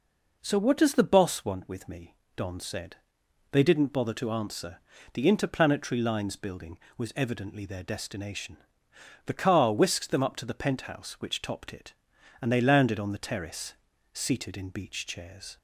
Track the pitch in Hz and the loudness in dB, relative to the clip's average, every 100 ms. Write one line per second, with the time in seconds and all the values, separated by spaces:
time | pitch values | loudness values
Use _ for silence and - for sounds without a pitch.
0 | _ _ _ _ - 202 220 285 302 - | _ _ _ _ -2 2 2 4 4 4
1 | 175 190 175 - 107 95 87 92 - 87 | 6 6 6 0 -4 -6 -8 -12 -10 -12
2 | 85 _ _ - 92 90 - 98 85 - | -14 _ _ -8 -6 -8 -8 -10 -10 -18
3 | _ _ _ _ _ 143 143 156 139 135 | _ _ _ _ _ 4 4 4 2 0
4 | 113 110 117 113 107 - 87 85 _ - | -2 -2 -2 -2 -4 -8 -12 -14 _ -20
5 | - - 143 208 185 - 156 143 - 123 | -12 0 4 4 0 4 4 4 0 0
6 | 117 110 101 - 101 92 85 90 _ - | 0 0 -4 -6 -8 -8 -12 -16 _ -8
7 | 113 - 127 117 98 104 98 95 87 107 | -6 -2 -4 -4 -8 -10 -10 -10 -8 -8
8 | - 104 101 98 - 80 _ _ _ - | -8 -8 -8 -8 -12 -16 _ _ _ -20
9 | - - - - 190 170 117 107 185 - | -20 -14 -10 0 6 6 6 6 4 2
10 | - 147 135 - 117 - 143 131 - - | -2 0 0 -4 -10 -2 -2 -2 -6 -12
11 | - - 104 - - - - - - _ | -14 -12 -8 -6 -6 -8 -10 -16 -18 _
12 | _ _ - - 120 123 123 143 127 107 | _ _ -20 -6 2 4 6 6 6 2
13 | 101 101 - 110 82 - - _ _ _ | -4 -6 -6 -8 -8 -10 -12 _ _ _
14 | _ - - 123 - 98 95 101 90 - | _ -8 -4 -4 -4 -10 -10 -10 -10 -10
15 | - - 87 95 - - | -10 -12 -14 -16 -18 -18